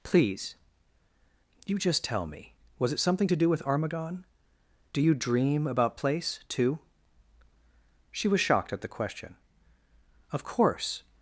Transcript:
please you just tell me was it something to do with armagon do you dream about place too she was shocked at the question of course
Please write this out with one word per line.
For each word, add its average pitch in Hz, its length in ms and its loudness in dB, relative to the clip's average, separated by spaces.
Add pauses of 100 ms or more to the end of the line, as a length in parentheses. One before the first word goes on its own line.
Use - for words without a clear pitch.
please 107 520 2 (1080)
you 202 120 -2
just 185 260 0
tell 98 220 -2
me 76 300 -14 (240)
was 123 120 2
it 147 80 -4
something 185 280 2
to 175 80 2
do 165 140 2
with 165 160 0
armagon 160 600 -4 (680)
do 139 80 0
you 160 140 6
dream 135 520 2
about 120 320 0
place 147 520 -4
too 131 320 0 (1300)
she - 160 -2
was 196 120 4
shocked - 320 2
at 98 100 -6
the 104 60 -10
question - 480 -8 (960)
of 147 120 -4
course - 600 0 (180)